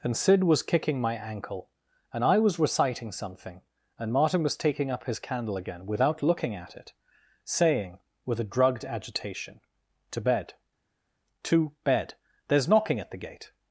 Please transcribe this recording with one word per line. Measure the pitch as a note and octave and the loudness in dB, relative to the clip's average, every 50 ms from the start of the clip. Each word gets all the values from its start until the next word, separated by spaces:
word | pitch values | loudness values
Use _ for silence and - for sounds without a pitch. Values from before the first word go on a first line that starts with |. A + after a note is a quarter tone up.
| - | -2
And | C3 A#2 | -2 -2
Sid | - - - G3 F#3 F#3 | 2 4 4 6 6 6
was | E3+ D#3+ C3+ - | 4 4 2 2
kicking | - - D#3+ - - C#3+ C3 | 0 -2 0 0 0 -2 0
my | A#2+ A2+ A#2 | -2 -2 -2
ankle | A2 G#2+ A2 A2 G2+ - - G2+ F#2 - _ _ _ _ _ _ _ _ _ - | -4 -6 -8 -8 -8 -8 -8 -10 -10 -10 _ _ _ _ _ _ _ _ _ -4
and | A#2+ A#2 | 0 2
I | C3+ F3+ G#3 | 4 4 4
was | A3 G#3 E3+ - | 4 2 2 2
reciting | D#3+ C3 - - C#3+ C3 A#2+ - A#2+ A2 | 0 0 2 2 0 0 0 -4 -8 -10
something | - - A2 F#2+ F#2 - - F#2+ F2+ F#2 _ _ _ _ _ _ _ - | -8 -8 -8 -10 -10 -10 -14 -14 -14 -14 _ _ _ _ _ _ _ -6
and | A2+ A2 | -4 0
Martin | A#2 C3+ D#3 D3 - F3 D#3 | 2 2 2 4 2 2 0
was | C#3 - | 0 -2
taking | - - D3+ C#3+ - C#3+ C3+ | 0 0 -2 0 0 -2 -2
up | B2+ - - | -2 -4 -4
his | - A2+ - | -6 -6 -6
candle | - - C3 B2 A#2 A2 G2 | -6 -6 -6 -4 -2 -2 -4
again | F#2+ F#2 G#2 F2+ F2 F2+ | -4 -4 -6 -10 -10 -6
without | G2 G#2+ G#2 B2+ C#3 - - C#3 | -4 0 2 2 2 2 2 2
looking | D#3 F3 - - C3 G#2 | 2 2 2 0 -4 -4
at | F2+ E2+ - - | -8 -10 -14 -16
it | - - - _ _ _ _ _ _ _ _ _ _ _ | -18 -20 -20 _ _ _ _ _ _ _ _ _ _ _
saying | - - - F3 E3 D3 A#2 G2 F2+ F2+ - _ _ _ _ _ | -8 0 4 4 4 4 2 -2 -4 -10 -18 _ _ _ _ _
with | C3 A#2+ G#2+ | -4 -2 -2
a | A2+ | -4
drugged | G2+ - B2 B2+ C3 B2+ A2 - | -2 2 4 4 4 2 0 -8
agitation, | - A#2+ G#2+ - - - - - G#2 F#2+ - - - G2 - _ _ _ _ _ _ _ _ _ _ | -8 -8 -8 -8 -8 -10 -8 -8 -8 -10 -10 -12 -14 -16 -20 _ _ _ _ _ _ _ _ _ _
"To | - A#2+ | -10 -2
bed; | G#2 B2+ B2 G#2 F2+ - - _ _ _ _ _ _ _ _ _ _ _ _ _ _ _ _ _ - | 0 0 0 0 -2 -8 -16 _ _ _ _ _ _ _ _ _ _ _ _ _ _ _ _ _ -2
to | - E3 E3 D#3+ D3 _ _ _ | 0 2 2 2 0 _ _ _
bed; | C#3 C3 A2+ E2+ - - _ _ _ _ _ _ | 0 0 0 0 -6 -14 _ _ _ _ _ _
there's | - C#3+ D3 B2 | 0 2 2 4
knocking | D3 G#3 - - - C#3+ G#2+ | 4 4 2 4 2 -2 -4
at | G2 _ | -4 _
the | - | -10
gate." | F#2 F2 E2 - - - - _ _ _ _ | -12 -12 -12 -12 -16 -20 -20 _ _ _ _